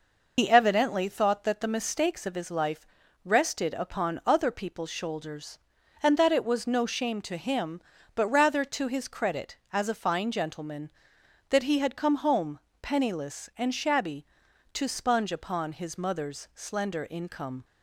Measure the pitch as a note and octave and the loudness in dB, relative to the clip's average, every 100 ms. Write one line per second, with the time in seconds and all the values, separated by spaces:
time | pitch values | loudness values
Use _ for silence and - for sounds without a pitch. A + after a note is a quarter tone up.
0 | _ _ _ - A3 A#3 A3 G3 B3 G3 | _ _ _ -2 8 8 8 2 0 -2
1 | F#3+ - G3+ G#3 - G#3 A3 A3+ - - | -4 2 2 2 -2 -2 -2 -2 -4 0
2 | D#4+ - G3 F3+ F3 E3 D3+ D#3 _ _ | 0 0 -6 -6 -4 -2 -2 -4 _ _
3 | _ _ F3+ A3+ D#4+ - E3 - F3+ - | _ _ 2 2 2 -2 -2 -2 -6 -2
4 | E3+ E3 - D4+ C#4 - F3+ - E3 - | -2 -2 2 4 2 -4 -10 -8 -8 -6
5 | E3+ D#3 D#3 D3+ - - _ _ _ _ | -6 -6 -8 -12 -12 -20 _ _ _ _
6 | D4+ D4 E4 D#4 A3+ A#3+ - B3 A#3 - | 2 6 4 4 2 -2 0 0 0 -2
7 | A#3+ G#3+ - E3+ A#3 C4+ D#3+ E3+ _ _ | -4 -4 -6 -8 -2 -2 -2 -8 _ _
8 | _ - G#3+ C#4 D4+ C#4+ C4+ - C4 C4 | _ 0 2 6 4 4 -4 -4 -2 -2
9 | - - G#3 D3 - - _ G3+ G#3 G#3+ | -6 -2 -2 -2 -8 -16 _ -2 -2 -2
10 | F#3 E3+ A3 A3+ D#3 - D3+ D3 D3+ _ | 0 0 -2 -2 -4 -4 -8 -8 -10 _
11 | _ _ _ _ _ C4+ B3+ C#4+ C#4 - | _ _ _ _ _ 2 4 2 2 0
12 | D4+ C#4+ D4+ B3 D#3 D3 _ _ - C#4+ | 0 2 4 2 0 -8 _ _ -2 0
13 | B3 E3+ C#3+ - - - B3 B3+ D4+ C#4+ | 0 -2 -6 -10 -16 -4 -4 0 2 2
14 | F3+ C#3+ - _ _ _ _ - C4+ - | 0 -8 -12 _ _ _ _ -6 -4 -2
15 | B3 A#3 G3 F3 - F3+ D#3 D#3 E3+ - | 2 2 0 -6 -4 -4 -4 -6 -10 -4
16 | F3+ F3 D3 C#3+ - - - G#3 G3+ E3 | -4 -2 -4 -8 -16 -16 -8 -4 -4 -4
17 | C#3+ E3+ F3 - C#3 B2+ - _ | -6 -8 -8 -8 -8 -8 -12 _